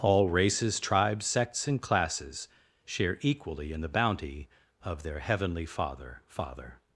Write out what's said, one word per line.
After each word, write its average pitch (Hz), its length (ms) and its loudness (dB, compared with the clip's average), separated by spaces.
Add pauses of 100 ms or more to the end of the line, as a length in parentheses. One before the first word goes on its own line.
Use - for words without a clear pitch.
All 98 280 6
races, 101 500 2
tribes, 107 480 2
sects - 400 0
and 139 120 0
classes 80 680 -2 (380)
share - 360 -2
equally 80 500 -2
in 80 100 -6
the 80 80 -4
Bounty 76 600 -2 (320)
of 82 220 -6
their 76 160 -6
Heavenly 87 480 0
Father 65 580 -6
Father. 65 560 -10 (140)